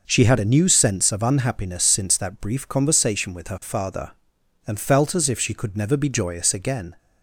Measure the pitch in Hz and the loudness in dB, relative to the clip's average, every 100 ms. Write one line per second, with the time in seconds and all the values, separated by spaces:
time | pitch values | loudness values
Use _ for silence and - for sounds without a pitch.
0 | - - 113 127 101 135 185 - 120 95 | 0 4 6 6 4 4 4 4 4 2
1 | - 101 113 139 120 - 98 90 - - | -2 0 0 2 0 -4 -6 -2 0 0
2 | 90 - 95 98 101 - - 135 143 160 | 0 0 0 -6 -6 -6 -2 0 2 2
3 | 123 104 - 87 - 92 - 110 95 - | 0 -2 -6 -8 -10 -10 -6 -6 -4 -6
4 | - _ _ _ _ _ - 104 - 139 | -10 _ _ _ _ _ -10 -8 2 4
5 | 151 185 156 110 - - 107 98 104 143 | 4 0 0 -2 -4 -4 -6 -4 -2 0
6 | 143 120 90 85 - 101 127 131 85 80 | 0 -2 -4 -2 -2 -2 -4 -6 -8 -16
7 | _ _ | _ _